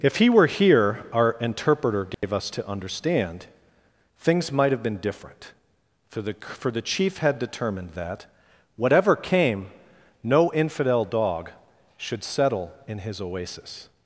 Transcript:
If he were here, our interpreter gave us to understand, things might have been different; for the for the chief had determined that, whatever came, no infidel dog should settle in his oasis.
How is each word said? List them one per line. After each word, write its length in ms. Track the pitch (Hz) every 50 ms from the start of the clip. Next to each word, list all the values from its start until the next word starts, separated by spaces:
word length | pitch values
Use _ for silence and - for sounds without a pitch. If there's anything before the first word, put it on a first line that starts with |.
If 140 | - 139 -
he 120 | - 220 247
were 180 | 233 220 170
here, 580 | 139 - - 196 196 160 120 104 101 107 - - - -
our 200 | 117 117 113 - -
interpreter 640 | 117 117 110 - - 156 151 - - 120 104 101 95
gave 280 | 92 - _ - 92 101
us 160 | 95 - -
to 160 | - - -
understand, 800 | - 101 98 92 95 - - - 160 175 139 98 85 82 90 - - - _ _ _ _ _ _ _ _ _ _ _ _ _
things 320 | - 165 170 175 170 -
might 200 | 139 139 139 139
have 100 | 135 120
been 160 | 113 117 104
different; 540 | 92 90 101 98 - - - - _ - - _ _ _ _ _ _ _ _ _ _ _ _
for 140 | - 117 101
the 120 | 104 98 -
for 300 | - - - - - 131
the 100 | 113 113
chief 380 | 107 - - - 190 190 185 -
had 180 | 160 147 139
determined 540 | 120 123 117 - - 123 110 98 95 90 87 78
that, 320 | 90 85 85 98 - - _ _ _ _ _ _ _ _ _ _
whatever 380 | - 117 127 143 180 190 208 170
came, 520 | - - - 185 185 170 127 104 98 95 95 - - - _ _ _ _ _ _ _ -
no 280 | 113 131 156 170 170 -
infidel 520 | 156 156 156 - - 143 127 123 120 110
dog 460 | 92 - 110 110 95 85 82 85 - - - _ _ _ _ _ _ _
should 260 | _ - - 123 107 -
settle 480 | - - - 139 135 120 95 87 80 - - -
in 120 | - 107 101
his 220 | 92 110 101 92
oasis. 680 | 98 87 90 92 90 - - - - - - - - _ _ _ _